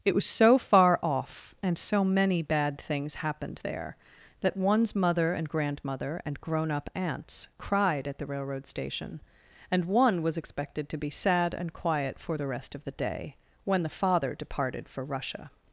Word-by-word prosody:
It - - +3
was - - +4
so 230 +2 +9
far 185 -7 +7
off, 135 -4 -3
and 180 -4 0
so 205 +3 +4
many 190 -2 +3
bad 145 -2 -1
things 150 -1 -3
happened 155 -1 -6
there, - - -6 0.4
that - - +1
one's 210 +4 +2
mother 175 -3 +2
and 160 -3 -4
grandmother 145 0 -3
and 145 -2 -6
grown 160 -1 -2
up 145 -1 -4
aunts 185 -4 -3
cried 185 -9 +1
at 140 - -7
the 145 - -6
railroad 140 -1 -6
station, 65 - -6 0.5
and 180 -1 +2
one 205 -2 +4
was 165 0 0
expected 150 -1 -6
to 155 - -5
be 150 0 -5
sad 175 +2 +3
and 170 -1 -6
quiet 150 -6 -2
for 165 -3 -5
the 145 -1 -4
rest 130 +1 -6
of 140 - -12
the 140 - -7
day, 140 - -5 0.3
when 190 -3 +2
the 160 - -3
father 185 0 0
departed 140 -3 -5
for 135 - -8
Russia. 135 -1 -6
160 Hz, 180 wpm, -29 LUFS, 145-185 Hz, 0.5 s, so